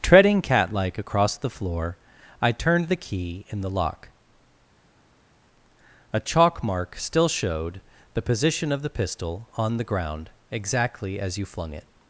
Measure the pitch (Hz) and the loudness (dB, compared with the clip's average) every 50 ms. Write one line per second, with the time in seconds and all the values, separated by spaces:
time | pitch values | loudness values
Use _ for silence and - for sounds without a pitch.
0 | - - 175 190 196 202 208 196 - - 131 110 95 90 104 101 95 92 - - | 8 10 10 10 10 8 4 2 2 2 2 2 2 2 0 -2 -2 -2 -2 -6
1 | 101 - - 101 101 104 - - - 123 - - 104 90 85 85 82 85 87 _ | -8 -2 2 2 2 2 2 -4 -6 -8 -6 -4 -4 -4 -2 -2 -2 -4 -6 _
2 | _ - - - - - - - - 120 117 - - 165 170 170 170 160 185 - | _ -20 -20 -20 -20 -20 -6 0 0 0 0 0 0 2 2 2 2 0 -4 -4
3 | - - 104 92 90 87 85 95 - - - 101 95 95 95 95 82 73 - - | -4 -8 -6 -6 -4 -6 -8 -10 -10 -8 -6 -6 -4 -2 -2 -2 -2 -2 -4 -8
4 | - - _ _ _ _ _ _ _ _ _ _ _ _ _ _ _ _ _ _ | -20 -20 _ _ _ _ _ _ _ _ _ _ _ _ _ _ _ _ _ _
5 | _ _ _ _ _ _ _ _ _ _ _ _ _ _ _ _ - - - - | _ _ _ _ _ _ _ _ _ _ _ _ _ _ _ _ -20 -20 -20 -20
6 | _ _ - 110 - - - 165 165 170 - - - 107 95 90 90 - - - | _ _ -4 -4 -4 0 4 6 6 6 4 -2 -4 -2 -2 -2 -4 -6 -8 -12
7 | - - - 160 170 160 - - - 92 82 80 80 85 90 98 - - - - | -12 -2 2 2 2 2 0 -2 -2 -2 -2 -2 -4 -6 -8 -12 -20 -20 -20 -20
8 | - _ _ - - - 123 104 139 160 151 - 170 151 143 139 147 147 - - | -20 _ _ -6 -2 0 0 2 2 0 0 0 -2 -4 -4 -4 -4 -8 -4 -4
9 | 98 87 - - 90 82 85 101 113 _ - - 110 110 117 117 117 - 107 92 | -4 -4 -4 -6 -6 -6 -6 -8 -10 _ -6 -4 -2 -2 -2 -2 -2 -2 -2 -2
10 | 85 78 76 78 80 - - _ _ _ 113 117 101 - - 123 120 120 - - | -2 -4 -6 -8 -10 -14 -18 _ _ _ -10 -8 -6 -2 -2 -2 -2 -2 -4 -8
11 | 107 95 95 98 98 92 90 101 98 - - 92 85 80 73 76 - _ _ _ | -8 -8 -6 -6 -6 -6 -4 -6 -8 -8 -6 -8 -8 -8 -10 -12 -16 _ _ _
12 | _ | _